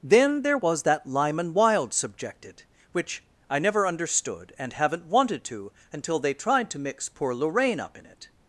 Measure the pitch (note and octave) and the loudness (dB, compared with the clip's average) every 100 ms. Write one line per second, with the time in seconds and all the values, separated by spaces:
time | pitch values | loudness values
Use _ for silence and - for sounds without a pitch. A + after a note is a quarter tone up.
0 | C3 A3 C#4 D4 C#4 C#4 E3+ E3 D#3 D3+ | 6 6 6 2 0 2 2 0 2 0
1 | C#3 C3+ D3 D#3 F3 E3 A3+ G#3 A#2+ - | 0 0 0 -2 -2 4 4 4 0 -4
2 | A2 G2 A2+ - - - - _ _ F3+ | -6 -8 -12 -12 -20 -20 -20 _ _ -6
3 | - - _ _ _ C#3+ F#3+ G#3 F#3+ E3 | -4 -10 _ _ _ 0 2 2 0 -2
4 | E3 - C3 F2 F2+ - B2+ - D3+ E3+ | -2 -2 -2 -10 -14 -12 -10 0 0 0
5 | E3 A3 B3+ D3+ - A2 G2 _ _ D3+ | 2 2 2 -2 -8 -10 -12 _ _ -12
6 | D3+ D#3+ C#3+ C3+ A3 C4 A3+ C#3+ C#3 - | -4 0 0 -2 0 0 0 -6 -8 -8
7 | - - C3+ A#2+ D#3 G3 C4 F3 F#2 - | -12 -4 -4 0 0 2 0 -2 -8 -14
8 | - F#2 - _ | -20 -20 -20 _